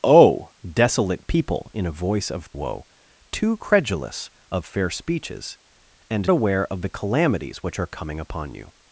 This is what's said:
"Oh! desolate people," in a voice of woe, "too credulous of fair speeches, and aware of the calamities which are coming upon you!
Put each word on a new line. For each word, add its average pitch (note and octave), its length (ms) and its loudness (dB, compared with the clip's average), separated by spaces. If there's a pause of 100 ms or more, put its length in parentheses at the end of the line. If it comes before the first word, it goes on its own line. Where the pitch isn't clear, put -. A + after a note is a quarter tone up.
"Oh! C#3 480 8 (160)
desolate G2 600 0
people," - 440 -2
in F#2 140 -4
a E2 60 -2
voice F2+ 400 -2
of - 240 -10
woe, B1 280 -8 (460)
"too A3 260 -2
credulous F#2+ 720 -2 (200)
of F2+ 140 -2
fair F#2 260 -2
speeches, - 680 -8 (540)
and G#2+ 200 0
aware G#2 380 4
of F#2+ 140 -6
the F#2+ 80 -4
calamities G#2+ 720 0
which - 200 -6
are F2+ 80 -4
coming D#2 320 -10
upon D2+ 340 -8
you! G1+ 200 -16 (180)